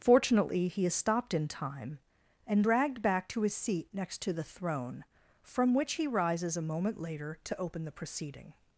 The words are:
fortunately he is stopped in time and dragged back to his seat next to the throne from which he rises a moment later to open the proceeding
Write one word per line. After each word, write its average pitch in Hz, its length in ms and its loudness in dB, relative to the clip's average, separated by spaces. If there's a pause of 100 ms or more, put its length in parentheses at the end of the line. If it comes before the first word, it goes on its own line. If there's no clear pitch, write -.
fortunately 208 640 6
he 180 200 0
is 175 80 0
stopped 226 360 0
in 156 160 0
time 139 520 -8 (480)
and 208 160 4
dragged 240 420 2
back 185 240 0
to - 140 -4
his 208 120 2
seat - 400 -4
next 190 280 -6
to 190 120 -2
the 160 120 -4
throne 135 580 -6 (400)
from 247 320 2
which 294 200 0
he 320 120 -2
rises 170 480 0
a 175 60 -4
moment 160 400 -2
later 156 420 -8
to - 160 -6
open 170 240 -6
the 156 80 -8
proceeding 147 640 -10 (240)